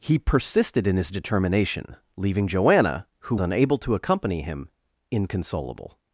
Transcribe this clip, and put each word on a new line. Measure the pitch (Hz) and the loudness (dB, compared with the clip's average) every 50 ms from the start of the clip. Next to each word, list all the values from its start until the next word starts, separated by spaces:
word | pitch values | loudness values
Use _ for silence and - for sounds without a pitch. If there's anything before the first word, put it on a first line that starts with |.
| - | 2
He | - 156 | 2 0
persisted | 160 _ - - 131 - - - 220 233 - - 127 92 | 2 _ 2 2 2 2 2 2 2 2 2 0 0 0
in | 101 92 | 2 2
his | 92 92 - | 2 0 0
determination, | 95 98 - - 113 98 95 90 92 107 101 - - 80 - - - _ _ _ _ | -4 -6 -4 0 0 2 2 2 2 2 0 0 -2 -6 -10 -12 -18 _ _ _ _
leaving | - 95 101 92 104 101 | -4 -2 0 0 0 0
Joanna, | 90 90 92 98 139 196 190 117 82 65 76 - _ _ _ - | 0 0 2 4 6 6 6 4 2 0 -4 -10 _ _ _ -6
who | - 123 107 | -4 -2 0
unable | 90 87 95 107 139 135 143 | 0 0 2 2 2 2 2
to | 127 - - | -2 0 -2
accompany | 110 92 - - 190 190 - 107 90 82 | -2 -2 0 -2 -2 -2 -2 -4 -4 -4
him, | 73 85 78 69 69 - _ _ _ _ _ _ _ _ | -4 -6 -8 -8 -10 -14 _ _ _ _ _ _ _ _
inconsolable. | 123 107 95 - - 92 87 - - 82 69 62 58 - 50 - _ _ _ _ | -4 -2 -2 -2 -2 -4 -4 -4 -4 -6 -6 -8 -10 -12 -14 -18 _ _ _ _